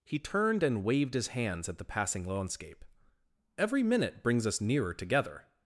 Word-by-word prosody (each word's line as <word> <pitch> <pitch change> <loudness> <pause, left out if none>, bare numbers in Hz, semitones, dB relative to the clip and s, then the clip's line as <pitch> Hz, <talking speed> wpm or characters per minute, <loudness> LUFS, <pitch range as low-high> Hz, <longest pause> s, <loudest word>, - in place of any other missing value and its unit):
He 150 - -4
turned 210 +7 +1
and 115 -7 +2
waved 130 +4 +2
his 130 -3 0
hands 105 -10 -3
at 90 - -8
the - - -11
passing 100 -3 -2
landscape. 95 -1 -6 0.7
"Every 250 +8 +2
minute 230 -2 +1
brings 120 -2 +3
us 105 - +1
nearer 115 -3 +1
together." - - -1
120 Hz, 170 wpm, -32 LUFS, 100-150 Hz, 0.7 s, brings